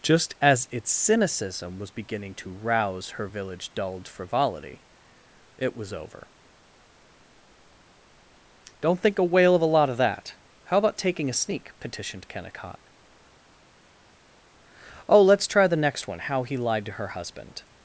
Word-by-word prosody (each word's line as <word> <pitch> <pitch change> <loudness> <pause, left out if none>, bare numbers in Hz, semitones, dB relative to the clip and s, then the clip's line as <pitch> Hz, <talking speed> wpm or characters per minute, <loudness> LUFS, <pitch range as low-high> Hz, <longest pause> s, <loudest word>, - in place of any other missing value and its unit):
Just 160 +1 +2
as 135 -3 +5
its 120 -4 -3
cynicism 95 - 0
was 100 -1 -12
beginning 100 -2 -10
to 95 0 -13
rouse 105 -4 -2
her 105 - -8
village 95 -2 -10
dulled 95 -1 -7
frivolity, - - -4 0.8
it 130 -1 -4
was 110 -4 -11
over. - - -14 2.5
"Don't 170 +4 +1
think 210 -2 +2
a 185 - +4
whale 180 0 +6
of - - -2
a 165 - +3
lot 155 -3 +4
of 125 - -5
that. 130 - -1 0.3
How 185 - 0
about 210 +1 +2
taking 175 -7 -2
a - - -5
sneak?" - - -3
petitioned - - -10
Kennicott. - - -13 2.3
"Oh, 210 - +9
let's 200 +1 +6
try 200 -2 +5
the 170 -2 0
next 145 -2 -1
one, - - -10
'How 135 -2 -3
He 130 +2 -6
Lied 115 -3 -2
to 110 - -9
Her - - -8
Husband.'" - - -12
130 Hz, 145 wpm, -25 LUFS, -, 2.5 s, Oh